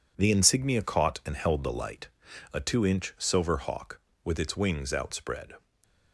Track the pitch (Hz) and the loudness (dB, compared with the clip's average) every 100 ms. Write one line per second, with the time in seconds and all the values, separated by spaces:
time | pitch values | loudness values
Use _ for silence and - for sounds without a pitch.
0 | _ - 104 107 - 131 135 120 - 85 | _ 2 4 6 4 4 0 0 0 2
1 | 78 - - 76 87 73 64 60 55 - | 2 0 -8 -2 0 0 0 -4 -6 -8
2 | - _ - - - 76 - 123 98 95 | -18 _ -20 -20 -8 -6 0 2 4 2
3 | - - - 92 85 73 - - - - | -2 -6 0 2 2 -2 -2 -8 -10 -18
4 | _ _ 85 - - - 101 78 67 69 | _ _ -4 -2 -4 -2 -2 -2 -4 -4
5 | - - - 60 - - _ _ _ _ | -4 -8 -8 -8 -10 -20 _ _ _ _
6 | _ | _